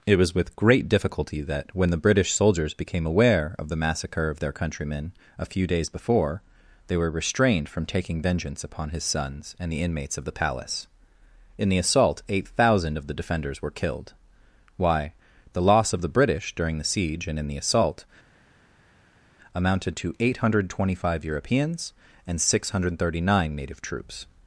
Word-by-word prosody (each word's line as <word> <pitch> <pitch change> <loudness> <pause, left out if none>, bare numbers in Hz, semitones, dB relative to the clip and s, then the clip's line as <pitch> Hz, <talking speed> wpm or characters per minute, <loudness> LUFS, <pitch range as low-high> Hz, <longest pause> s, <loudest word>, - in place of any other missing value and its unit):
It 105 - +8
was 90 -2 +4
with 90 -2 -1
great - - +5
difficulty 75 - 0
that, 70 - -6
when 90 -2 +3
the 85 - +1
British 100 +2 +4
soldiers 85 -7 +3
became 85 0 -4
aware 80 -3 +4
of 75 - -8
the 85 - -3
massacre 80 0 -2
of 75 - -9
their 75 - -3
countrymen, 75 +1 -6 0.2
a - - -6
few 95 -2 -2
days 85 -4 -1
before, - - 0 0.5
they 90 - -1
were 85 -1 +1
restrained 85 - +2
from 80 - -5
taking 85 -1 -3
vengeance 80 -4 -2
upon 75 - -8
his - - -6
sons 70 -1 -3
and 85 -2 -5
the 80 +1 -2
inmates 80 -5 -3
of - - -9
the - - -5
Palace. - - -3 0.7
In 105 - 0
the 95 - +3
assault, 90 +1 +4
eight 95 -2 -1
thousand 100 -10 +3
of 75 - -9
the - - -7
defenders 75 -5 -5
were - - -5
killed; - - -6 0.6
why 80 -4 +1 0.4
the 90 - -2
loss 105 +3 +6
of - - -1
the 85 - -2
British, 70 - +2
during 80 -2 -2
the 75 - -1
siege 85 -4 -1
and 75 -1 -4
in 75 -1 -4
the 70 -1 -6
assault, - - +2 1.5
amounted 95 -1 0
to 85 -3 -5
eight 125 +2 +2
hundred 110 -6 +2
twenty 95 -2 -2
five 85 -3 -1
Europeans 130 - -2 0.3
and 85 -2 -4
six 75 - +3
hundred 90 -3 -2
thirty 85 +3 +1
nine 80 -7 +2
native 70 -2 -10
troops. - - -9
85 Hz, 180 wpm, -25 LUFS, 75-95 Hz, 1.5 s, It